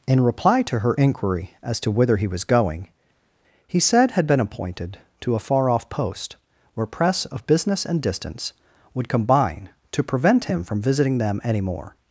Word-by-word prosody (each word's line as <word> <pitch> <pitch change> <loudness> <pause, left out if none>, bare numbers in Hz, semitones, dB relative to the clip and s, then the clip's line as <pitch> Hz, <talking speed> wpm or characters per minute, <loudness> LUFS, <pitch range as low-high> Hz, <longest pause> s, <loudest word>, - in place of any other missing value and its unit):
In 130 -1 +4
reply 185 - +3
to 125 - -3
her 120 +2 0
inquiry 100 - 0
as 115 -2 -3
to 110 - -1
whither 120 0 +3
he 105 +1 -2
was 90 -1 -3
going, 95 -8 +1 0.8
he 180 - 0
said 240 +8 +6
had 180 -4 +1
been 145 -3 +3
appointed 95 -3 -6 0.2
to 120 -2 -1
a - - -2
far 135 +2 +1
off 115 -1 0
post, - - -6 0.4
where 110 - -3
press 175 - 0
of 130 -3 -11
business 185 +6 +2
and 170 -3 -2
distance 95 -5 -5 0.4
would 125 -2 -4
combine 120 -5 +1 0.2
to - - -1
prevent 205 - +2
him 85 - -3
from 105 +3 -4
visiting 135 +1 +1
them 105 -3 -2
any 115 -3 -1
more. 95 -3 -7
120 Hz, 185 wpm, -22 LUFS, 100-140 Hz, 0.8 s, said